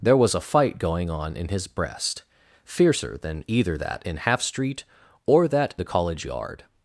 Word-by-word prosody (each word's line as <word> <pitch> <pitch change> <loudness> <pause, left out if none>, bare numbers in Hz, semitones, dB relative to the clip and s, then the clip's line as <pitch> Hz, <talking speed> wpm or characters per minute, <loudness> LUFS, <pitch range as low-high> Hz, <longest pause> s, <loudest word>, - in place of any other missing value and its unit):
There 130 +4 +7
was 115 -6 +5
a 90 - -1
fight 135 - +2
going 85 0 -2
on 80 0 -6
in 85 - -6
his 95 0 -4
breast - - -4 0.4
fiercer 170 -4 +2
than 80 -1 -8
either 110 -8 +1
that - - -6
in - - -5
Half - - +2
Street 135 +1 -2 0.4
or 170 +1 +7
that 145 -2 +1
the 90 - -4
College 85 -4 -2
Yard. - - -8
95 Hz, 185 wpm, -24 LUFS, 85-135 Hz, 0.4 s, There